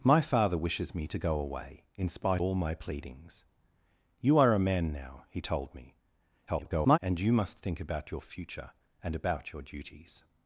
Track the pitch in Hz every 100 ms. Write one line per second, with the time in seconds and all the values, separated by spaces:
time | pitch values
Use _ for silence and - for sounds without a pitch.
0 | 127 156 147 120 104 85 85 - 85 87
1 | 78 90 85 78 71 67 64 - _ -
2 | 92 - 101 92 92 92 80 80 - 73
3 | 67 65 82 - _ _ _ _ _ _
4 | _ _ 123 151 127 104 95 92 82 73
5 | 65 65 - 92 - 76 69 69 62 _
6 | _ _ _ _ - 82 - 82 78 156
7 | 95 85 101 120 95 - 101 80 78 78
8 | - 76 - - 85 - - _ _ _
9 | 87 78 92 76 - 76 69 73 - 78
10 | - - _ _